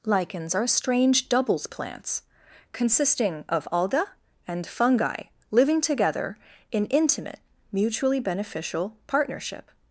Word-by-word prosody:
Lichens 180 -4 -1
are 210 +5 +1
strange 255 +1 +3
doubles 255 +1 +1
plants, - - -5 0.5
consisting 235 - +4
of 165 -2 -2
Alga? 190 - +1 0.4
and 175 0 -5
Fungi 240 +3 +1 0.3
living 275 +8 +4
together 260 -9 0 0.3
in 210 -2 0
intimate 295 +7 +1 0.3
mutually 230 +7 0
beneficial 190 -1 -5
partnership. 280 -1 -3
230 Hz, 105 wpm, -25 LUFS, 190-265 Hz, 0.5 s, consisting